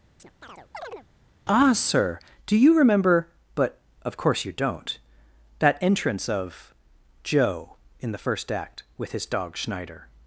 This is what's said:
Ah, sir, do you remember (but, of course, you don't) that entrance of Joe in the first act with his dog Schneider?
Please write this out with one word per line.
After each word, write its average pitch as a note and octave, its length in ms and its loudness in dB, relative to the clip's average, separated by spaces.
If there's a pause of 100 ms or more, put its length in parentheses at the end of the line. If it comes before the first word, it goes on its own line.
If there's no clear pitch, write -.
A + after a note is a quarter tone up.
(1500)
Ah, B3+ 220 4
sir, G2+ 480 -2 (260)
do G#3+ 120 2
you D4+ 180 8
remember G3 540 4 (260)
(but, - 240 -2 (220)
of - 160 -8
course, - 260 0
you G2 80 -8
don't) G#2 460 -6 (640)
that D3 200 2
entrance F3+ 480 -2
of F#2+ 460 -8 (500)
Joe G2+ 520 -2 (240)
in A#2 140 -6
the - 120 -12
first A#2 260 -6
act F#2 360 -8 (120)
with - 140 -10
his - 140 -6
dog F#2 320 -6
Schneider? F2+ 500 -10 (200)